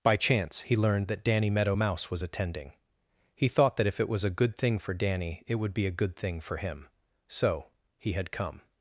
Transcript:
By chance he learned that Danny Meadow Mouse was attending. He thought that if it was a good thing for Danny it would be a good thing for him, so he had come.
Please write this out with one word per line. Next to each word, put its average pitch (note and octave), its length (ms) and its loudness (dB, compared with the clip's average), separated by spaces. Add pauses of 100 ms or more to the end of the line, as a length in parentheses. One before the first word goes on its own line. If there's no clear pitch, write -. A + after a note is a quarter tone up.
By A2 140 6
chance G2 440 0
he - 180 2
learned G2+ 300 2
that G2+ 180 -6
Danny A2 240 2
Meadow G2+ 260 2
Mouse G2+ 380 -2
was F2+ 100 -2
attending. E2 520 -6 (600)
He C3 140 0
thought C#3 280 4
that G#2 100 2
if G2+ 120 0
it A2+ 100 0
was G#2 160 0
a G2+ 60 2
good A2+ 260 0
thing A2+ 220 0
for - 140 -6
Danny F2+ 540 -2
it A#2 80 -2
would G#2+ 180 -2
be G2+ 140 0
a F#2+ 40 0
good F2+ 240 -2
thing F2 240 -4
for E2 180 -8
him, D2+ 320 -8 (380)
so F2 400 0 (320)
he G#2 140 -2
had F#2 180 -4
come. D#2 300 -6 (200)